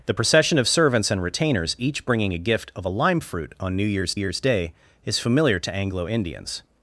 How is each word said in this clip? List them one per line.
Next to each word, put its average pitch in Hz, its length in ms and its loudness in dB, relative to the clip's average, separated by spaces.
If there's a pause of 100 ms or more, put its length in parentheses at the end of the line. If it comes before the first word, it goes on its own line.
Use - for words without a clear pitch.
The 113 80 0
procession 156 440 4
of 123 100 2
servants 123 440 2
and 101 100 0
retainers, 90 560 0
each 135 280 -4
bringing 110 260 2
a 87 60 -2
gift 107 360 -2
of 95 120 -10
a 95 40 0
lime 156 300 0
fruit, 80 400 -8
on 92 160 -2
New 101 120 0
Year's 98 280 -2
Year's 95 280 -4
Day 98 320 0 (320)
is 104 140 -4
familiar 120 420 2
to - 140 -6
Anglo 92 340 -4
Indians. 87 560 -6 (200)